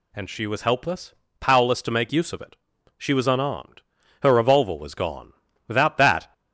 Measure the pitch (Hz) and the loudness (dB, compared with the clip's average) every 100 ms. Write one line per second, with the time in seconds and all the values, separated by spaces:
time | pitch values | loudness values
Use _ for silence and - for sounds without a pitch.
0 | _ - 95 - 107 104 117 127 165 180 | _ -14 -12 -8 -8 -4 -2 -2 -4 -10
1 | - _ _ _ - 131 123 120 - 117 | -12 _ _ _ 2 4 4 -2 -2 -4
2 | 120 127 - - - _ _ _ _ _ | -2 -4 -4 -10 -14 _ _ _ _ _
3 | - 135 127 127 139 85 - - _ _ | -2 0 2 0 -2 -6 -14 -20 _ _
4 | _ _ 139 120 117 139 104 78 76 - | _ _ 4 4 6 4 2 -6 -10 -6
5 | 87 67 60 _ _ _ - 117 127 - | -6 -6 -16 _ _ _ -4 0 0 4
6 | 135 82 - _ _ | 2 2 -6 _ _